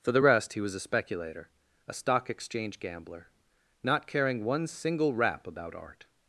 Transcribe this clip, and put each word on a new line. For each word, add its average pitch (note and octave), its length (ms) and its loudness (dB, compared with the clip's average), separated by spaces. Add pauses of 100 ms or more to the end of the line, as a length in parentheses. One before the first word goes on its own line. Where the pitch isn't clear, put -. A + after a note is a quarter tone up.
For - 100 2
the C3 120 6
rest, B2+ 320 6
he G#2+ 80 -4
was G2+ 120 -2
a F#2+ 60 -4
speculator, E2+ 680 -4 (360)
a - 80 -12
Stock B2+ 360 0
Exchange A2 500 -6
gambler, E2+ 480 -10 (560)
not C#3 240 0
caring C3 380 0
one D3+ 200 0
single D#3 480 0
rap A2 320 0
about E2+ 300 -10
art. E2 300 -16 (220)